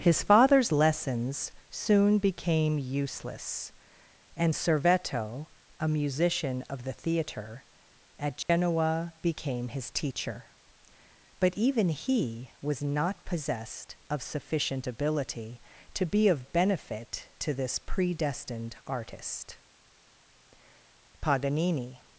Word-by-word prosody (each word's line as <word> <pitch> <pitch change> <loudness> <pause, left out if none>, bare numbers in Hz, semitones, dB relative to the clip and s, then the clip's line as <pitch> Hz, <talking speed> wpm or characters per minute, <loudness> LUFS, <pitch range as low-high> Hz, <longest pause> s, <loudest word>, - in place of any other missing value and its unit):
His 170 -3 +5
father's 250 - +8
lessons 140 -4 +2 0.2
soon 205 0 +5
became 160 -5 +2
useless, 140 0 -4 0.6
and 165 -1 +2
Servetto, 150 -6 +1 0.3
a 155 0 0
musician 145 -2 0
of 130 -2 -8
the 130 - -4
theatre, 130 -7 -4 0.5
at 145 -3 -3
Genoa, 165 -1 +1
became 140 -7 -2
his 125 +1 -6
teacher; 140 -4 -3 1.0
but 180 0 +3
even 225 -4 +3
he 145 - -1
was 145 -1 -3
not 150 +6 -1
possessed 145 -10 -5
of 150 -2 -1
sufficient 140 -2 -2
ability 125 -3 -3 0.3
to 185 - +1
be 210 +5 +4
of 140 -7 0
benefit 170 - -1
to 150 - -1
this 130 -1 -1
predestined 145 -10 -3
artist. 125 -4 -6 1.6
Paganini 140 -2 0
150 Hz, 95 wpm, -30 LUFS, 130-170 Hz, 1.6 s, father's